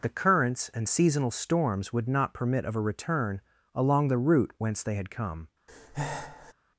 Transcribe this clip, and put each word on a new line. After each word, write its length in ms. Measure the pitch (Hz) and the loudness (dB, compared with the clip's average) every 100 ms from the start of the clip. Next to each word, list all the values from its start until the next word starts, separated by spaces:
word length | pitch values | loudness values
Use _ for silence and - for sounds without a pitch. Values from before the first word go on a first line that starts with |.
The 80 | 120 | -6
currents 600 | - 185 185 123 127 - | 0 2 4 2 0 -6
and 160 | 117 110 | -4 -2
seasonal 420 | - 170 143 127 | 4 4 4 -2
storms 640 | - - 170 143 98 98 | -4 -2 0 2 0 -2
would 160 | 117 117 | -2 0
not 260 | 139 135 | 0 -2
permit 300 | - 123 131 | -2 -2 0
of 100 | 90 | -2
a 60 | 110 | -2
return 640 | 107 101 - 160 107 98 _ _ _ | -2 -2 -2 -2 -2 -4 _ _ _
along 340 | - 135 143 147 | 0 2 4 2
the 100 | 123 | 2
route 360 | 135 160 104 - | 4 4 2 -2
whence 260 | 110 107 | -4 -2
they 140 | - 101 | -4 -4
had 140 | 92 | -6
come. 400 | - 104 80 80 _ - - - - 143 - - - - _ _ | -6 -6 -8 -12 _ -20 -20 -12 -8 -6 -8 -12 -18 -20 _ _